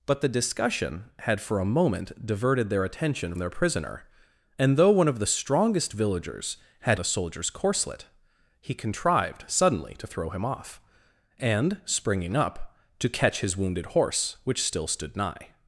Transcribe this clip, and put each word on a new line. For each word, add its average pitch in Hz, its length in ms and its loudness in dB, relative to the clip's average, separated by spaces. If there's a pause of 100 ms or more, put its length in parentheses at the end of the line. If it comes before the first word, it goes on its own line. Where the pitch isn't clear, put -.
But 139 160 2
the 143 80 2
discussion 110 880 -2
had 107 220 0
for 104 180 0
a 92 60 2
moment 113 600 0
diverted 113 440 2
their 98 140 2
attention 95 540 -2
their 90 120 -2
prisoner, 78 580 -2 (500)
and 135 200 6
though 190 140 8
one 180 160 6
of 123 120 0
the 101 60 2
strongest 185 680 2
villagers 95 640 -2 (240)
had 104 180 2
the 87 80 -6
soldier's - 460 -4
corslet, - 560 -4 (560)
he 131 120 -6
contrived 113 760 -2
suddenly 135 480 2
to - 100 -10
throw 82 240 -6
him 98 160 -4
off, - 340 -8 (580)
and, 131 460 0
springing 95 520 -2
up, - 400 -2 (240)
to - 100 2
catch - 300 0
his 95 180 -2
wounded 90 280 -2
horse, - 580 0
which - 180 -2
still 80 260 -4
stood - 280 -6
nigh. - 380 -6 (140)